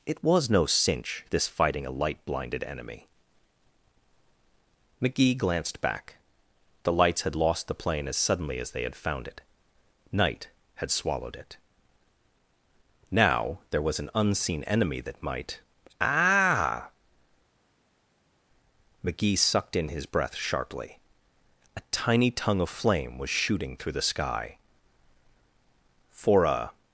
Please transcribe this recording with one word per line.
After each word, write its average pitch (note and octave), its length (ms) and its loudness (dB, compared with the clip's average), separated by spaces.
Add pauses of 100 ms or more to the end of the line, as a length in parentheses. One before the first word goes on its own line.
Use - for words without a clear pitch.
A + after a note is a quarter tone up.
It - 180 -6
was D#3 260 4
no F#2 160 6
cinch, - 640 0
this - 180 0
fighting D2 380 0
a C2 60 -6
light C#2+ 340 -4
blinded C2 380 -6
enemy. A#1+ 440 -12 (1900)
McGee B2+ 360 2
glanced F2 440 -2
back. - 360 -4 (680)
The F2 100 2
lights F2 280 4
had D#2 140 -4
lost D#2+ 320 0
the - 80 -4
plane D2+ 320 -4
as C#2 100 -6
suddenly D#2 400 -2
as B1 140 -6
they B1 120 -6
had B1 120 -6
found C#2 320 -6
it. - 140 -16 (680)
Night F#2 380 0 (260)
had - 160 -6
swallowed B1 440 -4
it. - 220 -18 (1500)
Now D2+ 480 2 (100)
there D#2 120 0
was D2+ 180 -2
an D2 160 -8
unseen G2+ 480 0
enemy F2+ 380 0
that - 200 -12
might C2 400 -6 (380)
Ah! D#3 920 0 (2250)
McGee F#2+ 320 0
sucked - 380 2
in E2 140 0
his D2 180 -8
breath - 280 -2
sharply. - 640 -6 (800)
A - 40 -12 (100)
tiny A#2+ 400 4
tongue G2+ 300 0
of E2+ 80 2
flame C2+ 500 0
was C2+ 100 -6
shooting C#2 480 -2
through - 140 -6
the C#2 100 -2
sky. A#1 560 -4 (1500)
For G2 340 6
a B1 260 0 (220)